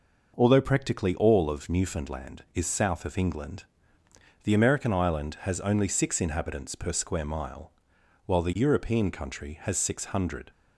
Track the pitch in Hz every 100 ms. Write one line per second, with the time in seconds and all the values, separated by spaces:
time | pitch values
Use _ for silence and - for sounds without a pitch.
0 | _ _ _ - 120 135 135 135 - -
1 | 95 90 107 107 76 73 - 87 95 82
2 | 69 65 67 - - - 85 - 104 85
3 | - - 90 76 71 95 - _ _ _
4 | _ - _ _ - 104 117 143 120 92
5 | 90 76 73 - - 85 101 104 98 -
6 | 160 - 87 78 78 73 67 - - -
7 | - 87 73 78 69 67 78 _ _ _
8 | _ _ - 90 85 90 143 123 - 113
9 | 95 - 69 - 73 78 - 92 - -
10 | - 98 87 64 - _ _